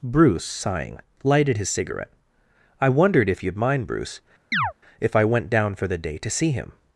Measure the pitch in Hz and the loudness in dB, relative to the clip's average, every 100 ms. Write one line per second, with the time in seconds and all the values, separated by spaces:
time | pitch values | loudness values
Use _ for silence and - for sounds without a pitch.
0 | 127 139 156 80 - - 107 90 60 57 | 0 6 6 4 -4 -6 -4 -4 -6 -12
1 | _ _ 135 143 143 107 95 - 90 50 | _ _ 2 2 2 0 -2 -4 -4 -8
2 | - _ _ _ _ _ _ _ 135 131 | -10 _ _ _ _ _ _ _ 2 4
3 | 196 165 98 92 92 95 123 139 104 53 | 4 4 2 -2 -4 -2 -2 -2 -4 -6
4 | - - _ _ _ 1077 1017 - _ _ | -8 -12 _ _ _ -4 -4 -8 _ _
5 | 113 110 107 117 90 113 107 98 95 87 | 0 2 2 0 0 0 0 -2 -4 -4
6 | 80 76 - - 165 123 - - _ | -6 -8 -6 -2 -2 -2 -8 -16 _